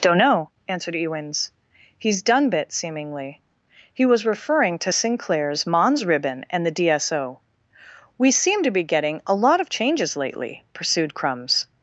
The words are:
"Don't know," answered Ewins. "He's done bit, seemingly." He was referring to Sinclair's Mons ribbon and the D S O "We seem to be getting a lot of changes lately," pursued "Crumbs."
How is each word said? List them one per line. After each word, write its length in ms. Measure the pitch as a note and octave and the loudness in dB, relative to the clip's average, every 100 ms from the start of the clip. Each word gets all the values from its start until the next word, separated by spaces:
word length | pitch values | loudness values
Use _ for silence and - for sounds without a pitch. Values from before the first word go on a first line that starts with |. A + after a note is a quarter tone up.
"Don't 160 | F3+ F3 | 4 4
know," 320 | C4 G3+ D#3 _ - | 4 4 -2 _ -10
answered 280 | F3+ - | -8 -6
Ewins. 560 | E3 D#3+ D#3 D3+ D3+ - _ _ _ _ | -6 -4 -6 -8 -8 -8 _ _ _ _
"He's 280 | _ A3 G3 | _ -4 0
done 260 | G#3 B3 C#4+ | 2 4 4
bit, 220 | E3 - | 0 -2
seemingly." 680 | - E3+ D#3 D3 D3 C3+ D3 _ _ _ _ _ | -8 -6 -8 -8 -8 -10 -14 _ _ _ _ _
He 100 | - | 0
was 220 | B3+ A#3 | 2 4
referring 540 | A3 G#3 - D#4 G#3 E3+ | 2 -4 0 2 2 0
to 120 | - | -2
Sinclair's 800 | D3 A3+ A#3 - D#3+ D3 D3 - | 0 0 -2 -2 0 0 -2 0
Mons 380 | E3+ G#3 C#4+ | 2 4 2
ribbon 400 | F#3+ D3+ C#3+ C3 - | 2 0 0 -6 -6
and 160 | F3+ | -2
the 60 | E3+ | -2
D 180 | D#3 E3+ | 0 2
S 220 | D3+ - | 2 0
O 300 | D#3 C3 C3 _ _ _ _ - - _ - | -4 -4 -10 _ _ _ _ -20 -20 _ 2
"We 140 | C4 | 2
seem 320 | - F4+ G#4 | 4 0 0
to 80 | C#4 | 0
be 120 | F#3+ | 0
getting 380 | D#3+ D#3 D3+ D#3 - | 0 0 0 -6 -2
a 80 | |
lot 240 | G3 A#3+ F4 | 2 4 2
of 80 | F4 | 0
changes 480 | - A#3 D#4+ E3 | -2 0 0 -2
lately," 480 | D3 C3+ - B2 - _ | -2 -6 -6 -10 -10 _
pursued 420 | - E3 F3 D#3 | -8 -2 -2 -2
"Crumbs." 520 | - D3 B2 B2 - - _ | -2 -4 -4 -2 -2 -2 _